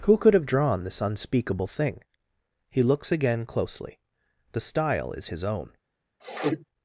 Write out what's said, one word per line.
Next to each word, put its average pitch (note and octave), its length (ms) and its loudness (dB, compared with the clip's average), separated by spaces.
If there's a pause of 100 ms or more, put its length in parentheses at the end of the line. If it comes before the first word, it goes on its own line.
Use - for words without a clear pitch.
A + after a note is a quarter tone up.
Who G#3 140 6
could G#3+ 160 8
have F3 120 4
drawn C3 380 0
this F#2 180 -6
unspeakable G#2 640 -2
thing? - 340 -4 (680)
He C3 120 0
looks C3 300 2
again A#2+ 340 0
closely; - 540 -8 (540)
the A#2 60 -2
style A#2 520 -2
is - 160 -10
his E2+ 160 -8
own! F#2 280 -6 (1120)